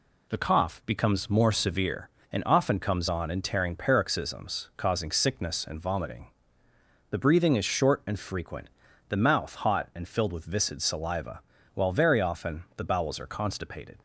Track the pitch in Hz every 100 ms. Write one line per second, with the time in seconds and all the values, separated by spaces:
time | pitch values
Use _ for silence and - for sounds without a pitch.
0 | _ _ _ 107 - 185 85 - - 107
1 | 110 98 - 104 113 104 98 87 92 -
2 | - _ _ - - 165 - 98 - 90
3 | 85 85 80 92 - 101 90 85 - 127
4 | - - 73 53 50 - - - 98 87
5 | 82 - 135 - 87 - - 80 90 98
6 | 76 60 - _ _ _ _ _ _ _
7 | _ 104 135 170 165 120 - - 135 143
8 | - 101 - 92 82 73 - _ _ _
9 | _ 101 123 143 - - 110 95 - 85
10 | 87 - 107 85 78 101 - 73 - 80
11 | 80 87 62 - _ _ _ - 95 92
12 | 165 123 87 87 85 80 - - 85 92
13 | 78 69 64 - 104 - - 78 - -